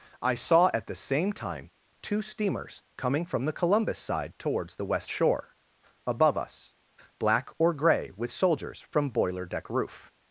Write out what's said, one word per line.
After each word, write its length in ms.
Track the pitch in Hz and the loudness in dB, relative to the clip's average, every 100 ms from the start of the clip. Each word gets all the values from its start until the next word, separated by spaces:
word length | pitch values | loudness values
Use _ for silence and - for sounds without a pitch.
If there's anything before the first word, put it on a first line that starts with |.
| - - | -20 -4
I 120 | 127 | -2
saw 360 | 123 - 165 180 | -2 4 6 6
at 140 | 113 - | 2 -4
the 80 | |
same 360 | 92 - 135 190 | -10 -2 0 0
time 380 | 202 104 76 80 _ _ _ | -4 -6 -6 -10 _ _ _
two 220 | - 208 | -4 -4
steamers 580 | 208 - 208 110 - - _ - | -4 -2 -2 -2 -6 -14 _ -4
coming 280 | 127 143 | 0 0
from 200 | 170 120 | 0 -2
the 80 | 139 | -2
Columbus 460 | - 170 208 185 95 | 0 2 2 2 -4
side 340 | - 82 76 - | -2 -4 -4 -6
towards 360 | 151 113 87 | -2 -2 -4
the 100 | - | -8
west 260 | 98 92 - | -2 -2 -2
shore, 480 | - 165 - - _ _ _ _ _ | 0 2 2 -4 _ _ _ _ _
above 320 | - 117 151 95 | -6 2 4 2
us, 380 | 62 - - _ _ _ - _ | -6 -12 -18 _ _ _ -20 _
black 300 | 107 113 127 - | 2 2 0 0
or 160 | 165 | 0
gray 380 | 151 160 117 69 | 4 2 2 0
with 160 | 92 120 | -6 -6
soldiers 500 | - 180 160 80 55 | 0 2 2 -2 -10
from 280 | - 151 143 | -2 0 2
boiler 360 | 117 95 92 | 2 0 0
deck 240 | 90 87 - | -4 -6 -4
roof. 420 | 123 - - - _ _ | -4 -4 -8 -20 _ _